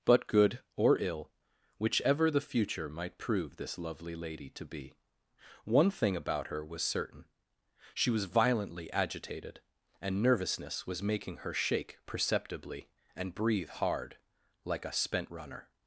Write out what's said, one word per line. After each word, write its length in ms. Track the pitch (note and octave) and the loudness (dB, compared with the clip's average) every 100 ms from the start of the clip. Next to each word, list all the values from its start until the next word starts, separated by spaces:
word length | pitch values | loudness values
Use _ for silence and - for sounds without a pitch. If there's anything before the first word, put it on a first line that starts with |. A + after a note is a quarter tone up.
But 220 | - B2 | 8 6
good 360 | - G#2 G#2 B2 _ | 6 6 6 4 _
or 240 | - A2+ D3 | 2 4 4
ill, 300 | F#2+ D#2+ D#2 _ _ _ _ _ | 2 -2 -8 _ _ _ _ _
whichever 540 | G#2+ - C3+ D3 D#3+ | 0 2 2 2 4
the 100 | C#3+ | 2
future 480 | - A#2+ G#2+ - D#2 | 0 0 0 -2 -6
might 300 | D#2 F2+ - | -6 -8 -6
prove 380 | - G#2 D#2 - | 0 0 0 -6
this 200 | D#2+ - | -8 -6
lovely 380 | E2 D#2+ E2+ | -6 -6 -8
lady 340 | E2 E2 D#2 C2+ | -6 -6 -8 -10
to 160 | - | -12
be, 300 | D2+ D#2 C2+ - _ _ _ _ - - | -10 -10 -10 -18 _ _ _ _ -20 -16
one 280 | - A#2+ F#3+ | 2 4 4
thing 240 | - G#2+ | 2 0
about 320 | F2+ D2 D2+ C#2 | 0 -2 -2 -2
her 180 | D2+ | -6
was 160 | D#2 E2+ | -6 -6
certain: 440 | - F#2+ D#2+ - - _ _ _ _ _ - | -4 -4 -6 -10 -20 _ _ _ _ _ -14
she 160 | - - | -4 0
was 160 | A2 | 0
violently 680 | G2 A#2 A#2+ A#2 G2+ E2+ E2 | 2 4 4 2 -2 -6 -4
agitated, 680 | G2 F#2 F2 - E2 E2 - _ _ _ _ | -2 -2 -4 -6 -8 -8 -14 _ _ _ _
and 220 | G2 F#2+ | -4 2
nervousness 640 | A#2+ A#2 F#2 - D#2 - - | 4 4 2 -4 -6 -8 -6
was 160 | F2+ | -4
making 340 | G2+ G#2 - E2 | -2 -2 -4 -8
her 80 | F2+ | -6
shake 460 | E2 - - - - - | -4 0 -2 -2 -16 -10
perceptibly 840 | F2+ - G#2+ - E2+ F2 F2 - _ _ | -4 0 0 -2 -10 -8 -10 -12 _ _
and 200 | - F#2 | -6 -6
breathe 340 | E2+ A2+ G#2 D#2+ | 0 2 2 -2
hard, 480 | - F#2 D#2 C2+ - _ _ _ _ | -2 0 0 -4 -14 _ _ _ _
like 200 | F2 E2+ | -4 -4
a 80 | D#2 | -2
spent 360 | - - G2 F2 | -4 -2 -2 -4
runner. 400 | E2 D2 C2 - _ | -10 -10 -12 -16 _